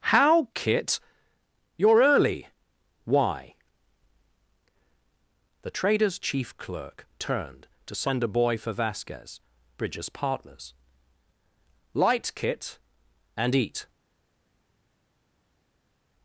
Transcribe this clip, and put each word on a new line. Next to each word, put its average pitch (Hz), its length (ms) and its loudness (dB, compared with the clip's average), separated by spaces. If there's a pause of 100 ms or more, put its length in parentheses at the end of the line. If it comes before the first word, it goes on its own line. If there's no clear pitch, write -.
"How, 294 520 4
Kit! - 460 0 (760)
You're 220 240 6
early. 170 460 2 (580)
Why?" 98 500 0 (2000)
The - 100 -8
trader's 202 480 0
chief - 400 -6
clerk - 480 -10 (120)
turned 80 500 -6 (180)
to - 80 -12
send 131 300 -2
a 117 40 -2
boy 117 300 2
for 113 140 -6
Vasquez, 98 680 -6 (380)
Bridger's 87 320 -6
partners. - 640 -8 (1200)
"Light, 226 400 0
Kit, - 440 -6 (580)
and 123 180 0
eat." 120 320 -2 (2500)